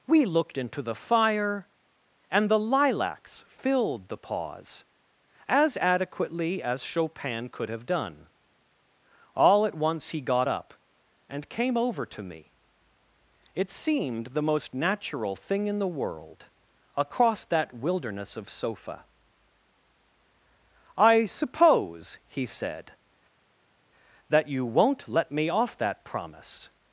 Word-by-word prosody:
"'We 315 -3 +7
looked 165 -7 0
into 130 +2 -5
the 115 -4 -5
fire 210 - +2 0.6
and 210 +1 +3
the 215 0 +5
lilacs 270 +6 +1
filled 245 - -1
the - - -8
pause - - -8 0.6
as 290 +1 +4
adequately 180 -1 0
as 125 +1 -2
Chopin 140 -8 -3
could - - -6
have 115 +1 -8
done. 90 - -3 1.1
All 205 +2 +7
at 210 - -3
once 160 0 -1
he 155 - -5
got 125 -1 +2
up - - -4 0.5
and 145 +1 -9
came 240 +1 0
over 240 0 -1
to 105 - -12
me 80 -4 -15 1.0
it 190 +1 -2
seemed 135 - -2
the 150 +4 -2
most 150 -1 0
natural 170 - -2
thing 200 - -2
in 205 0 -2
the 200 - 0
world 140 - -7 0.5
across 220 +10 +2
that 160 -5 0
wilderness 120 - -4
of - - -10
sofa. - - -7 1.9
"'I 225 +2 +8
suppose,' 255 - +3
he 135 -3 -5
said, 95 -7 -8 1.3
'that 155 0 +4
you 130 -3 -2
won't 225 - +3
let 165 - +1
me 155 +3 0
off 230 +7 +1
that - - -3
promise.' - - -8
165 Hz, 125 wpm, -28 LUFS, -, 1.9 s, I